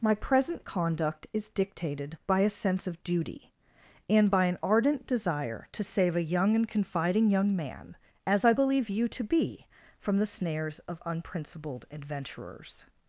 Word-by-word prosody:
My 215 Hz, -1 st, +5 dB
present 270 Hz, +9 st, +1 dB
conduct 160 Hz, -3 st, -2 dB
is 215 Hz, -1 st, -4 dB
dictated 160 Hz, -6 st, -3 dB
by 190 Hz, -1 st, +3 dB
a 200 Hz, +2 st, +5 dB
sense 195 Hz, -2 st, -1 dB
of 175 Hz, -1 st, -6 dB
duty, 175 Hz, -, -3 dB, 0.6 s
and 215 Hz, -1 st, +6 dB
by 185 Hz, -2 st, +5 dB
an 180 Hz, 0 st, 0 dB
ardent 260 Hz, +6 st, +3 dB
desire 155 Hz, -, -2 dB
to 210 Hz, -, -2 dB
save 190 Hz, -3 st, +1 dB
a 175 Hz, -, +2 dB
young 180 Hz, +6 st, +2 dB
and 225 Hz, 0 st, +3 dB
confiding 205 Hz, 0 st, +2 dB
young 200 Hz, 0 st, +3 dB
man, 155 Hz, -7 st, -7 dB, 0.3 s
as 200 Hz, +1 st, +3 dB
I 235 Hz, -, +8 dB
believe 270 Hz, 0 st, +3 dB
you 225 Hz, +4 st, 0 dB
to 245 Hz, -, -4 dB
be, 320 Hz, +9 st, 0 dB, 0.3 s
from 200 Hz, -1 st, 0 dB
the 210 Hz, +2 st, +3 dB
snares 155 Hz, -6 st, -3 dB
of 175 Hz, -1 st, -8 dB
unprincipled 165 Hz, -4 st, -7 dB
adventurers." 145 Hz, -2 st, -10 dB
190 Hz, 160 wpm, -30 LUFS, 165-215 Hz, 0.6 s, I